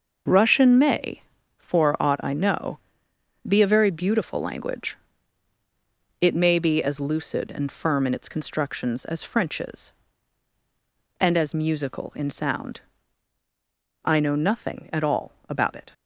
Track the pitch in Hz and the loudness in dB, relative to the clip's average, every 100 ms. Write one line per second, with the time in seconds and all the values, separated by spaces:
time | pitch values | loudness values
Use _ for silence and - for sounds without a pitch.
0 | _ _ - 185 226 - 262 247 294 - | _ _ 2 4 4 6 6 8 6 2
1 | - - _ _ _ _ _ 175 151 147 | -4 -12 _ _ _ _ _ 2 2 2
2 | 147 143 143 143 196 170 - - _ _ | 0 0 -2 -2 -2 -2 -6 -10 _ _
3 | _ _ _ _ - 202 196 220 214 160 | _ _ _ _ 0 2 4 4 2 0
4 | 185 220 - - 82 65 - - - - | -2 -2 -2 -6 -4 -4 -6 -6 -10 -12
5 | _ _ _ _ _ _ _ _ _ _ | _ _ _ _ _ _ _ _ _ _
6 | _ _ 175 160 175 175 165 156 143 143 | _ _ 0 4 2 4 2 0 -2 -4
7 | 143 156 - - - - 143 - 160 143 | -2 -4 -4 -6 -6 -6 -6 -2 0 0
8 | 131 123 - 160 - - 143 - 127 120 | 0 -2 -6 -8 -6 -4 -4 -4 -6 -6
9 | - 165 - 233 170 - - - - _ | -6 -8 -2 -2 -2 -6 -10 -10 -18 _
10 | _ _ _ _ _ _ _ _ _ _ | _ _ _ _ _ _ _ _ _ _
11 | _ _ 180 170 151 160 156 151 139 - | _ _ 0 2 0 -2 -2 -2 -4 -6
12 | - - 143 - 147 - - - _ _ | -10 -6 -8 -4 -4 -4 -8 -14 _ _
13 | _ _ _ _ _ _ _ _ _ _ | _ _ _ _ _ _ _ _ _ _
14 | - 156 147 147 165 226 - - - 160 | 0 2 2 0 0 -2 -6 -10 -8 -4
15 | 151 127 - _ - 139 107 - - _ | -2 -2 -4 _ -8 -2 -2 -4 -20 _